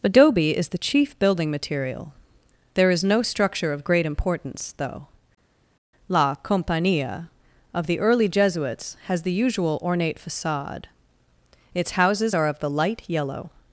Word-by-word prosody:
Adobe 255 - +7
is 155 +2 -1
the 180 - -5
chief 285 - +1
building 185 -6 +2
material; 145 0 -5 0.6
there 185 0 +5
is 180 -1 +2
no 210 +4 +4
structure 195 -8 0
of 145 0 -8
great 175 -2 +3
importance, 150 -2 -5
though" - - -8 1.0
La 140 0 +3
Compania" 170 -1 -1 0.5
of 175 -1 -3
the 170 -1 0
early 225 0 +4
Jesuits 180 -6 0
has 180 -3 -2
the 180 - -2
usual 190 - 0
ornate 175 -3 -1
facade. 155 -4 -6 0.8
Its 175 -1 -3
houses 205 +3 +3
are 160 -4 +2
of 150 0 -4
the 150 -1 -3
light 155 +10 -1
yellow 150 -5 -5
175 Hz, 140 wpm, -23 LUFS, 155-195 Hz, 1.0 s, Adobe